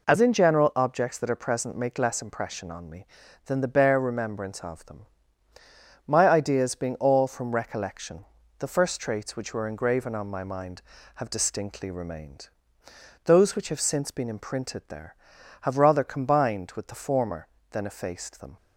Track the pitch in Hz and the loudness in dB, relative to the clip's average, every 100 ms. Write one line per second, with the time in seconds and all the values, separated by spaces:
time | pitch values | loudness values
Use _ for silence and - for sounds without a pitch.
0 | - 156 247 226 170 156 147 - 127 - | 4 4 4 6 4 6 4 4 0 0
1 | 123 - 117 117 - 117 123 - 123 - | -4 -4 -4 -4 -2 -4 -4 -6 -6 -2
2 | 120 - 110 - 95 - 90 85 85 85 | -2 -2 -10 -8 -8 -8 -12 -12 -14 -16
3 | 98 - - _ - 135 131 139 139 135 | -20 -20 -20 _ -6 -2 2 4 6 4
4 | 127 120 110 104 98 98 87 80 - 73 | 0 -4 -6 -6 -8 -10 -12 -14 -18 -20
5 | - _ _ _ _ - _ - - _ | -20 _ _ _ _ -20 _ -20 -20 _
6 | - 151 185 165 143 135 127 - 131 123 | 2 6 8 6 4 2 0 -2 -6 0
7 | 135 135 131 - 123 117 113 113 98 - | 4 4 2 -4 -2 -2 -2 -6 -6 -8
8 | - 80 - _ _ _ 139 - 180 - | -14 -14 -18 _ _ _ -2 0 0 -2
9 | - 107 - - 107 117 110 110 123 127 | -4 -6 -6 -12 -8 -6 -6 -2 0 0
10 | 123 110 101 98 95 92 92 90 _ - | -2 -8 -6 -8 -8 -8 -10 -14 _ -20
11 | - - 120 110 - - 101 - 95 90 | -20 -12 -8 -4 -4 -4 -8 -8 -8 -8
12 | 85 80 76 69 - _ _ _ - - | -8 -10 -12 -18 -20 _ _ _ -20 -20
13 | - _ - 175 202 - - 151 - 147 | -20 _ 6 6 6 0 -6 -4 -2 -2
14 | 143 - 117 107 - 135 131 101 _ 78 | -4 -6 -6 -8 -6 -6 -4 -10 _ -14
15 | 82 _ _ - - - - 131 147 147 | -14 _ _ -20 -20 -6 -4 6 6 6
16 | 131 143 131 147 127 101 90 - - - | 0 -4 2 4 4 0 -6 -10 -12 -12
17 | - 135 113 82 - _ _ 110 101 - | -2 0 0 -6 -12 _ _ -6 -6 -8
18 | 92 90 - - 65 95 _ | -8 -8 -14 -16 -18 -20 _